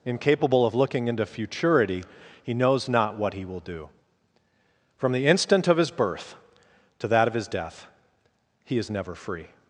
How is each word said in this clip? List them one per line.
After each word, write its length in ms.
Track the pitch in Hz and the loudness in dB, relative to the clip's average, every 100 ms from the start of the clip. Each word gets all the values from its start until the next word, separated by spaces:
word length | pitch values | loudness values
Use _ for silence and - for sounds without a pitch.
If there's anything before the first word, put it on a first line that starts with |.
Incapable 600 | 127 120 147 151 143 127 | -6 0 2 2 4 4
of 80 | 117 | 2
looking 340 | 117 135 135 120 | 2 0 0 -4
into 180 | 113 | -2
futurity, 760 | 104 - 107 - 170 151 101 90 92 - - - | -4 -6 -10 -2 2 2 2 -2 -8 -20 -20 -16
he 100 | - | -8
knows 360 | 117 127 135 - | 0 2 2 0
not 280 | 120 107 104 | 0 0 -2
what 180 | 101 | -6
he 120 | 98 | -4
will 160 | 92 90 | -10 -12
do. 280 | 85 82 76 _ _ _ _ _ _ _ _ _ _ _ | -12 -14 -14 _ _ _ _ _ _ _ _ _ _ _
From 160 | 127 | -2
the 140 | 127 143 | 2 4
instant 400 | 185 - 196 180 | 2 4 2 4
of 100 | 165 | 2
his 140 | 165 | 2
birth 440 | - 104 82 - - _ _ _ _ _ _ | 0 -2 -2 -12 -20 _ _ _ _ _ _
to 80 | 107 | 0
that 200 | 113 113 | 2 2
of 60 | |
his 140 | 113 | 0
death, 420 | 101 95 85 - - _ _ _ _ _ _ _ | -4 -6 -8 -12 -20 _ _ _ _ _ _ _
he 140 | - 123 | -4 -4
is 120 | 104 | -2
never 240 | 104 95 | -6 -8
free. 340 | 85 - 87 76 _ | -12 -10 -10 -12 _